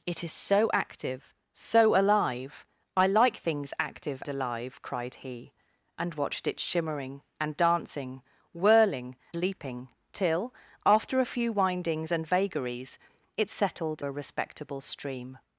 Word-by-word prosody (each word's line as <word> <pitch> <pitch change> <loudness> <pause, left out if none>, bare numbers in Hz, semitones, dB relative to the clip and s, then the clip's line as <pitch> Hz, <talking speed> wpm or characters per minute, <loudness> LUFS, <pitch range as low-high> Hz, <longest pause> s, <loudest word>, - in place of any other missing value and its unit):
"It 175 -1 -1
is 170 - +1
so 205 +5 +4
active, 130 +1 -3 0.2
so 225 -1 +5
alive! 185 -10 +2 0.3
I 185 - +7
like 215 +5 +5
things 145 -4 -3
active 140 -4 -4
alive!" 125 -3 -5
cried 125 +1 -6
he, 125 -3 -11 0.4
and 170 -1 -4
watched 145 -1 -3
it - - -2
shimmering 145 -5 -2 0.2
and 155 -1 -2
dancing, 145 -7 0 0.3
whirling 180 - +4 0.2
leaping, 135 -9 -5 0.2
till, 185 +7 0 0.3
after 215 +5 +4
a 255 -2 +1
few 235 -1 -1
windings 180 -5 0
and 165 -1 +1
vagaries, 140 -9 -2 0.4
it 215 -2 +1
settled 170 -8 -1
a 140 - -3
respectable 145 0 -5
stream. 130 -2 -6
160 Hz, 125 wpm, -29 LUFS, 135-190 Hz, 0.4 s, I